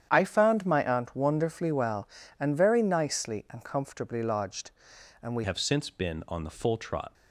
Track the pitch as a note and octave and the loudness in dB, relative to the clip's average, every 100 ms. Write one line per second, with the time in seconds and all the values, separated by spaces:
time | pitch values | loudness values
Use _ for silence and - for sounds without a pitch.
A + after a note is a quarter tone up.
0 | _ D3+ F#3+ - A3 A3 F#3 D3 B2+ B2 | _ 2 4 4 4 4 2 2 2 0
1 | A#2+ B2+ C#3 D#3 D#3+ - E3+ C#3+ A#2 G#2 | -2 0 0 2 -2 -2 -2 0 0 -2
2 | - - - _ C#3+ D3 G3 A#3 G#3+ E3+ | -8 -18 -20 _ -2 4 4 4 2 0
3 | D3 - - G#2+ - A#2 - C#3 C3+ - | 0 -4 -6 -8 -8 -14 -6 -4 -4 -8
4 | A2+ A#2+ A2+ G#2+ G2 - - _ - - | -6 -2 0 0 -2 -8 -14 _ -20 -20
5 | - _ A#2+ A#2+ G2+ F2+ - C#3+ - - | -20 _ -6 -2 -2 -2 2 0 0 -2
6 | F2+ D#2+ - E2+ D#2 - A#2+ A2+ - D#2 | -2 -2 -4 -6 -6 -2 0 0 -4 -6
7 | - _ _ | -6 _ _